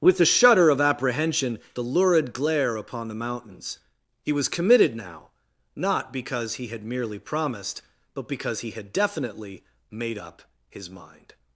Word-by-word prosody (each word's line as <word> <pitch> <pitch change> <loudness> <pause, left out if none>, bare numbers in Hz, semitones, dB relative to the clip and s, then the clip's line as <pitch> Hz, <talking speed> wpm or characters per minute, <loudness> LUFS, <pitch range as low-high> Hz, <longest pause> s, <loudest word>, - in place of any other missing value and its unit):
With 185 0 +5
a 175 - +7
shudder 185 -4 +8
of 140 0 +1
apprehension 140 -2 +1 0.2
the 125 - -4
lurid 160 0 +3
glare 140 -5 0
upon 115 +1 -8
the 110 - -8
mountains. 120 -4 -8 0.4
He 150 - -1
was 145 -2 +1
committed 185 - +5
now; 90 -8 -13 0.4
not - - -2
because 120 -3 -4
he 125 -2 -7
had 110 -1 -10
merely 115 -4 -5
promised, 125 -11 -4 0.3
but - - -9
because - - -4
he 115 -2 -7
had 105 -2 -12
definitely 110 - -3 0.3
made 115 0 -5
up - - -14 0.3
his 95 -3 -12
mind. 95 -1 -20
120 Hz, 155 wpm, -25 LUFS, 110-155 Hz, 0.4 s, shudder